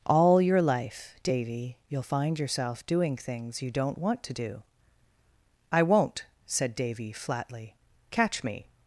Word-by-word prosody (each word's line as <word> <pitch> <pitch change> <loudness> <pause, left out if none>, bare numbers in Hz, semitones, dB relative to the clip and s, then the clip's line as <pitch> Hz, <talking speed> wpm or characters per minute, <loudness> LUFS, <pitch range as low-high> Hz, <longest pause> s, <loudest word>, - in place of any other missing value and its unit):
"All 175 +4 +8
your 185 0 +5
life, 130 -6 -2
Davy, 120 0 -3
you'll 140 -4 -4
find 145 +4 -1
yourself 125 -4 -3
doing 170 -6 +1
things 120 -1 -8
you 130 -2 -5
don't 135 +3 -2
want 225 +8 -1
to 130 - -7
do." 115 -3 -7 1.1
"I 165 +1 +6
won't," 200 +4 +4 0.2
said 125 -5 0
Davy 115 -3 -5
flatly. 115 +1 -7 0.4
"Catch 230 -2 +2
me! - - -7
130 Hz, 140 wpm, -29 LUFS, 120-165 Hz, 1.1 s, All